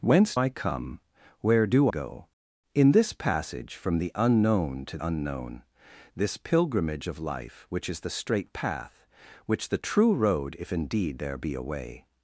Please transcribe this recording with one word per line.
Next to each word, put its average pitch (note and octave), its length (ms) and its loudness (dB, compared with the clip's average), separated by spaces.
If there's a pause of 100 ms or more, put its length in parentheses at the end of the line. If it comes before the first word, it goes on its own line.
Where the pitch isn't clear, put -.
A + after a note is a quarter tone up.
Whence F#3 340 4
I B2+ 160 2
come; C2 520 -6 (400)
where A2 260 4
do C3 200 4
go? D2 400 -6 (460)
In C#3+ 180 8
this G#3+ 200 4
passage D2+ 640 -4
from E2+ 220 -2
the F2 180 -2
unknown G#2 680 2
to - 140 -10
unknown, C#2 640 -4 (540)
this G2+ 240 -4
pilgrimage G#2+ 680 0
of D2+ 120 -8
life, C2+ 500 -8
which F2+ 180 -6
is E2+ 120 -8
the F2+ 100 -8
straight - 440 -4
path, - 520 -8 (400)
which - 240 -2
the G2+ 80 0
true G#3+ 380 2
road F2+ 440 0
if F2 140 -6
indeed D#2+ 460 -2
there C#2 180 -6
be C#2 160 -6
a B1+ 80 -6
Way? B1+ 440 -10 (180)